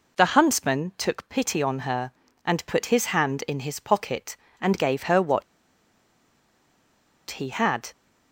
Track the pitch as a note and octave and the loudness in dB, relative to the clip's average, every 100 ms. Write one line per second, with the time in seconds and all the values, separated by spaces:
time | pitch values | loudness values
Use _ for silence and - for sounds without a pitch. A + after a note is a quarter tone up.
0 | _ - F3+ C4 D#4 - C#3 C3+ F3 - | _ 2 4 6 4 2 0 0 -2 -4
1 | - - _ - B3+ E3 C#3 C3+ C3 B2 | -4 -4 _ -2 0 0 -2 -2 -4 -4
2 | B2+ _ _ _ - E3+ - - - A#3+ | -4 _ _ _ -2 -2 0 -2 2 0
3 | - F3 C#3+ C#3 - C#3+ C#3 - - G#3 | 2 0 0 -2 -4 -6 -6 -10 0 0
4 | - B2+ - - _ _ F#3+ F#3+ C#3+ C3+ | 0 -8 -8 -18 _ _ -2 0 0 0
5 | - F3+ E3+ B2+ _ _ _ _ _ _ | 2 2 2 -2 _ _ _ _ _ _
6 | _ _ _ _ _ _ _ _ _ _ | _ _ _ _ _ _ _ _ _ _
7 | _ _ - - C#3 - A3 A#2+ - - | _ _ -18 -10 -8 -2 0 -2 -8 -20
8 | _ _ _ | _ _ _